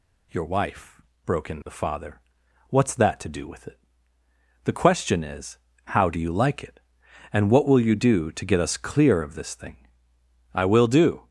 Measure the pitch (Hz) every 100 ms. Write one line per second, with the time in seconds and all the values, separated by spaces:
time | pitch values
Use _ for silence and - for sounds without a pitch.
0 | _ _ _ 90 78 95 85 - - _
1 | _ _ - 85 - 80 - - 82 76
2 | 78 - _ _ _ _ _ 135 131 -
3 | 104 - - 73 71 - - _ _ _
4 | _ _ _ _ _ _ - - 170 180
5 | - 90 76 71 - - _ _ - 110
6 | 92 85 82 90 135 - - _ _ _
7 | _ - - 104 101 127 143 135 113 110
8 | 123 98 80 - 95 92 82 - - 143
9 | 151 87 76 80 71 - 67 - _ _
10 | _ _ _ _ _ 92 92 113 120 135
11 | 170 - _